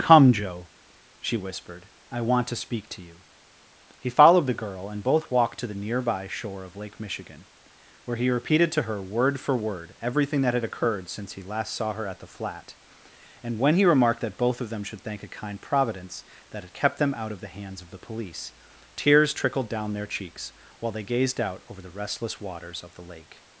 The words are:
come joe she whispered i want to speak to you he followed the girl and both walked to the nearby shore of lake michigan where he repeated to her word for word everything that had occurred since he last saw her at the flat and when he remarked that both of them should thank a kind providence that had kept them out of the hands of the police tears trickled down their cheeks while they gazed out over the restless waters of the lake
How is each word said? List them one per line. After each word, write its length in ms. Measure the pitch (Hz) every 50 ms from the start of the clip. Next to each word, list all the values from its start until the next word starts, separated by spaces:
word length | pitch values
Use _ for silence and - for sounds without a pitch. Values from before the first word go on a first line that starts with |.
come 320 | - - 165 156 139 127 117
joe 340 | 104 104 95 87 90 90 - - - - - - - - - - -
she 180 | - - 123
whispered 500 | 107 92 95 87 - - - 87 90 90 - - - - -
i 100 | 123 120
want 260 | 117 113 123 123 120
to 80 | - 123
speak 340 | - - - 123 110 - -
to 140 | - - 90
you 180 | 85 82 85 - _ - - - - - - - - - - - - - _
he 100 | - 127
followed 380 | - - 147 160 180 180 156
the 160 | 123 117 - 110
girl 260 | 104 95 92 92 104
and 140 | 104 104 98
both 260 | 127 143 160 156 -
walked 300 | 127 123 117 113 - -
to 80 | -
the 80 | 107 104
nearby 500 | 98 101 107 117 127 123 120 104 95 98
shore 380 | 95 - - - 104 98 95 95
of 120 | 92 87
lake 240 | 98 104 104 - -
michigan 460 | 110 101 - - 90 - 80 73 98 - - - - - - - - - - - -
where 120 | - 120
he 140 | 113 123 127
repeated 400 | 123 120 - - 156 156 170 160
to 100 | - 151 113
her 200 | 107 110 101 95
word 360 | 92 101 117 127 139 139 135
for 160 | - - 135
word 380 | 120 107 110 101 85 85 85 - -
everything 400 | 117 123 123 147 143 143 - 143
that 140 | 135 127 120
had 80 | 123 113
occurred 440 | 104 - - 127 117 107 98 90
since 260 | - - - 101 95 -
he 100 | 98 90
last 320 | 95 104 110 110 - -
saw 180 | - 110 110 101
her 140 | 107 107
at 100 | 98 92
the 80 | - -
flat 480 | 85 - - 110 101 85 85 - - - - - - - - - - - - - - - - -
and 160 | 120 117 107
when 160 | 123 147 160
he 100 | 185 202
remarked 360 | 180 156 135 127 117 117 -
that 180 | - 107 101 -
both 200 | 123 123 123 -
of 120 | 123 107
them 120 | 110 104 101
should 180 | - - 98
thank 200 | - 113 107 101
a 160 | - 101 -
kind 240 | - - 104 101 98
providence 640 | - - 147 139 135 120 98 95 90 90 - - - - - - - -
that 140 | - 104 90
had 100 | 90 -
kept 240 | - - 139 -
them 160 | - 147 143 131
out 180 | 120 110 107
of 80 | 104 90
the 80 | 107
hands 320 | 95 - 104 101 98 98 92
of 120 | 90 85
the 80 | - 92
police 540 | - - 110 113 110 90 80 - - - - - - - - - - - -
tears 380 | - - 147 147 151 151 147 -
trickled 360 | - - 127 - 139 123 107
down 240 | 117 110 107 104 104
their 140 | 101 104
cheeks 440 | 101 - - 98 85 - - - - - - - - - -
while 120 | - 117
they 120 | 101 107 101
gazed 360 | 95 120 123 131 127 - -
out 220 | 113 98 95 95 - -
over 120 | 104 90
the 100 | 90 90
restless 500 | 85 101 104 101 - - 117 110 - -
waters 420 | 104 95 87 85 85 85 85 - -
of 80 | 87 -
the 80 | - 87
lake 400 | 87 87 82 82 - - - - - - -